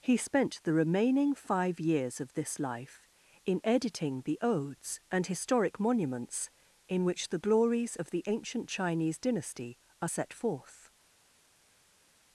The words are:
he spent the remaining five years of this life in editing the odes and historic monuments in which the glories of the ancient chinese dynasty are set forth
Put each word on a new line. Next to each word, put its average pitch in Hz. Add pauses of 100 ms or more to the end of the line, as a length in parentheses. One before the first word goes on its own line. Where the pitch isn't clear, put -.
he 247
spent -
the 165
remaining 233
five 180
years 156
of 127
this -
life 120 (380)
in 180
editing 165
the -
odes 147 (120)
and 185
historic 196
monuments 170 (380)
in 185
which 180
the 180
glories 233
of -
the 175
ancient 214
chinese 165
dynasty 139 (200)
are 170
set -
forth - (1400)